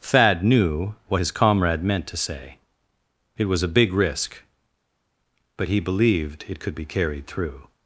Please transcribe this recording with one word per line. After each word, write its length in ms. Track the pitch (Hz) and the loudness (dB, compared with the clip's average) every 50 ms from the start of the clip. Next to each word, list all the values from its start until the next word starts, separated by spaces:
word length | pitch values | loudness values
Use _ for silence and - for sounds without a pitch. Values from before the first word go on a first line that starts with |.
| - | -4
Thad 400 | - - 131 117 107 95 82 90 | 2 4 6 6 6 4 2 2
knew 520 | 110 131 123 98 82 76 76 92 104 107 _ _ _ | 4 4 4 4 2 0 -2 -4 -6 -8 _ _ _
what 120 | 101 90 | -2 -2
his 140 | 90 - | -2 -2
comrade 500 | - - 120 107 104 98 90 85 82 80 | 0 2 4 4 4 4 2 2 0 0
meant 240 | 87 101 101 92 - | 0 -2 -2 -2 -4
to 100 | - - | -8 -8
say. 420 | 80 - - 80 67 65 65 - _ _ _ _ _ _ _ _ _ _ _ _ _ _ _ _ | -8 -8 -8 -8 -12 -12 -18 -20 _ _ _ _ _ _ _ _ _ _ _ _ _ _ _ _
It 100 | - 110 | -4 -2
was 160 | 95 95 85 | 0 0 0
a 60 | 90 87 | -2 2
big 240 | 82 120 117 95 | 4 4 4 4
risk, 500 | 92 98 98 80 71 - - - - - _ _ _ _ _ _ _ _ _ _ _ _ _ _ _ _ _ _ _ _ _ _ _ | 2 0 0 0 -2 -6 -10 -10 -12 -20 _ _ _ _ _ _ _ _ _ _ _ _ _ _ _ _ _ _ _ _ _ _ _
but 120 | - 95 82 | -6 -4 -2
he 100 | 98 104 | -2 -2
believed 680 | 82 90 95 98 117 117 101 82 78 73 73 73 - - | -2 -2 0 2 2 2 2 0 -2 -6 -10 -14 -12 -12
it 120 | 98 - | -12 -8
could 140 | - - 73 | -8 -8 -8
be 100 | 76 78 | -8 -12
carried 440 | 73 - 98 87 78 73 73 69 - | -6 -2 -2 -2 -2 -4 -8 -12 -10
through. 400 | - 98 87 76 71 69 - _ _ _ _ | -6 -6 -6 -6 -8 -14 -20 _ _ _ _